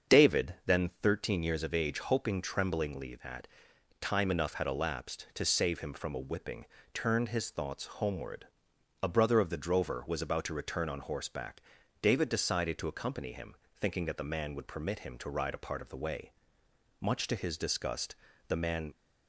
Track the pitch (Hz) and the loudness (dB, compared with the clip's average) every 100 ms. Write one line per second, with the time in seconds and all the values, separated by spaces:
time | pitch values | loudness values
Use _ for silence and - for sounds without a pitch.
0 | _ 135 143 71 67 - - 90 90 _ | _ 10 10 6 -2 -6 2 4 4 _
1 | 104 107 - 92 82 80 76 82 78 - | 2 2 0 0 0 0 0 0 0 -4
2 | - 135 - 98 - - 95 85 76 67 | 0 0 2 -2 -2 0 0 0 -2 -4
3 | 62 62 65 62 - - - _ _ _ | -8 -10 -10 -12 -14 -20 -20 _ _ _
4 | - 101 98 87 76 - 69 67 80 64 | 0 2 4 2 0 0 -2 0 -2 -4
5 | - - - - 92 - 90 82 76 67 | -8 -14 -12 -4 0 2 2 0 -6 -6
6 | 80 67 67 82 - 58 - - - - | -4 -4 -4 -6 -6 -10 -14 -20 -12 -4
7 | 117 113 117 117 - - 71 69 - - | 0 0 0 -2 -4 -4 -4 -6 -10 -2
8 | 107 90 58 50 - _ _ _ _ _ | -2 -2 -6 -10 -14 _ _ _ _ _
9 | 95 87 113 113 87 80 80 92 78 64 | 2 4 6 6 4 0 2 2 2 -4
10 | 71 80 76 82 - 76 - - 80 71 | -4 -4 0 -2 -2 -4 -4 -2 -2 -4
11 | - 73 - - 57 - - - _ _ | -4 -6 -6 -8 -10 -14 -20 -20 _ _
12 | 104 135 139 110 - 90 85 82 80 - | 2 4 2 0 0 0 0 -2 -4 -4
13 | 127 139 64 - 53 - _ _ 101 90 | -6 -4 -8 -10 -14 -18 _ _ -2 0
14 | 80 76 73 78 76 69 - 78 82 107 | -2 -2 -4 -4 -4 -6 -8 -6 -4 -4
15 | 69 62 73 71 69 - - 69 - 71 | -8 -10 -6 -4 -4 -6 -8 -8 -8 -6
16 | 78 71 - _ _ _ _ _ _ _ | -4 -6 -10 _ _ _ _ _ _ _
17 | 101 113 - 120 90 80 82 - 65 60 | -2 -2 -2 -2 -4 -4 -4 -2 -4 -4
18 | - - - _ _ 85 85 82 78 - | -8 -12 -20 _ _ -2 0 -2 -6 -12
19 | _ _ | _ _